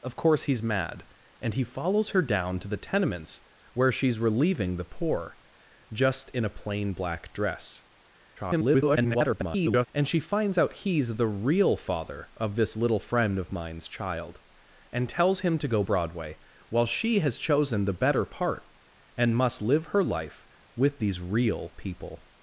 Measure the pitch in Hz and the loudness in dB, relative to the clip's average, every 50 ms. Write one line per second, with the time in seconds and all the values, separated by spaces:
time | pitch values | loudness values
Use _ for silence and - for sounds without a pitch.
0 | - 127 - - - 160 156 147 - - 135 113 110 113 107 98 85 80 - - | -6 -8 -8 2 4 4 4 4 2 0 0 0 0 0 0 0 -2 -4 -6 -12
1 | - - - - - - - - - 120 101 131 127 - - 135 143 180 202 214 | -14 -18 -20 -20 -20 -20 -14 -4 -4 -2 0 0 -4 -2 -4 -4 -2 0 2 2
2 | 214 - - 190 156 - 110 95 90 90 92 90 - 101 104 - - - - 202 | 0 2 2 2 2 4 0 0 0 0 -2 -4 -2 -4 -6 -6 -4 -2 0 0
3 | 202 127 92 85 78 - - - - - - _ - - - 120 131 131 123 - | 0 0 -2 -4 -6 -8 -10 -10 -10 -20 -20 _ -20 -8 0 2 2 2 2 2
4 | - 131 117 110 113 113 107 117 147 185 185 131 98 90 90 87 87 - - - | 0 0 0 2 2 2 4 4 2 2 2 0 -2 -2 -2 -4 -6 -8 -6 -4
5 | 170 160 131 85 82 82 - - - - _ - - - - - - _ 113 104 | -2 0 0 -2 -4 -8 -14 -20 -20 -20 _ -20 -20 -20 -20 -20 -16 _ -2 0
6 | 131 131 127 - - - - 127 110 104 - - - 107 104 104 101 101 92 - | 0 2 0 -2 -6 -4 -4 -2 -2 -2 -4 -6 -6 -4 -4 -2 -2 -2 -2 -2
7 | 92 87 85 82 - - - - 104 92 82 - - - - - - - _ _ | -4 -4 -4 -6 -8 -12 -4 -2 -2 -2 -2 -4 -8 -10 -10 -12 -14 -20 _ _
8 | _ _ _ - - - - - 104 92 175 160 110 127 151 135 139 143 139 120 | _ _ _ -20 -20 -20 -14 -10 -4 -2 0 0 2 4 4 4 4 4 2 2
9 | 120 117 117 120 120 135 110 - - 85 80 196 170 - - 123 123 - - 143 | 2 0 0 0 0 0 0 -2 -2 -2 0 0 0 2 2 2 0 0 -2 -2
10 | 147 - - 160 - - 202 214 214 202 180 175 147 - - - - 202 180 151 | -2 0 0 -2 0 0 -2 0 0 0 2 2 0 0 -2 -6 -4 0 0 0
11 | 127 117 110 113 120 110 104 98 104 131 165 196 196 151 104 - - - 90 82 | 0 0 0 0 0 0 0 0 0 2 2 4 4 4 2 0 -2 -4 -4 -4
12 | 82 - 69 73 - - - - 113 107 101 113 110 - - 110 117 117 113 101 | -4 -6 -10 -12 -14 -16 -6 -6 -4 -2 2 2 0 2 2 0 2 2 2 0
13 | - - 120 120 117 104 98 98 90 - 98 90 82 82 82 82 - - - - | 0 0 0 2 2 2 0 -2 -2 -4 -6 -6 -6 -6 -8 -8 -10 -10 -8 -6
14 | 107 92 87 82 80 82 82 - _ - - - - - - - - - - 123 | -6 -4 -4 -4 -6 -8 -14 -18 _ -20 -20 -20 -20 -20 -20 -20 -18 -6 -4 -2
15 | 123 120 - - 175 185 196 190 - 175 165 156 - 131 117 104 98 90 104 90 | -2 -2 0 2 2 2 2 2 2 0 0 0 0 0 2 2 2 2 2 2
16 | 85 82 82 85 78 78 78 - - - - - - - 113 117 120 113 - - | 2 -2 -4 -8 -10 -10 -12 -14 -18 -20 -20 -20 -12 -2 0 0 2 2 0 -2
17 | - 226 233 202 156 147 - - - - 151 143 147 127 120 104 101 98 92 - | 0 2 2 2 2 0 -2 -2 0 2 2 2 2 2 2 0 2 0 0 2
18 | 127 135 147 120 98 - - - 180 170 101 - - - - - _ - _ - | 0 2 2 2 -2 -2 -4 -4 -2 -2 -2 -4 -8 -20 -20 -20 _ -20 _ -20
19 | - - - - 120 117 113 117 127 120 - - 104 110 139 160 160 - - 202 | -20 -14 -2 0 2 2 4 4 2 2 0 0 2 2 2 2 2 0 0 2
20 | 180 123 87 82 82 78 - - - - - - - - - 117 131 143 143 - | 2 2 0 -2 -4 -6 -12 -18 -20 -20 -20 -20 -20 -14 -2 2 2 2 2 0
21 | 110 101 92 87 90 90 101 117 123 110 87 82 85 82 - - - 95 90 - | 0 0 0 -2 -4 -2 0 2 2 2 0 -2 -6 -10 -10 -8 -8 -8 -6 -6
22 | 90 85 82 - - - _ _ | -10 -10 -10 -12 -16 -20 _ _